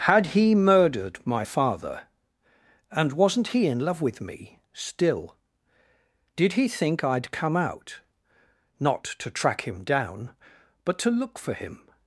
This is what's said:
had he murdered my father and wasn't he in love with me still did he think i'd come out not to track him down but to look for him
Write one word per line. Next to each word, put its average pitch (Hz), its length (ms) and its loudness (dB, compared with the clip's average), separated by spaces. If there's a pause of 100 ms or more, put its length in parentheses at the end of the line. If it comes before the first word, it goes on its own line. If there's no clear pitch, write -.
had 190 280 4
he 220 220 6
murdered 175 680 4
my 117 200 -2
father 104 600 -2 (840)
and 156 220 0
wasn't 190 380 2
he 240 180 2
in 120 140 0
love 160 200 -2
with 123 200 -2
me 90 380 -14 (120)
still 113 640 -2 (1000)
did 185 160 2
he 254 160 0
think 160 360 -2
i'd 127 280 -2
come 160 240 -2
out - 460 -4 (760)
not 139 260 0 (140)
to - 140 -10
track - 300 0
him 95 220 -10
down 117 520 -4 (480)
but 180 160 -2
to 233 100 2
look 240 300 -4
for - 140 -6
him - 360 -12 (160)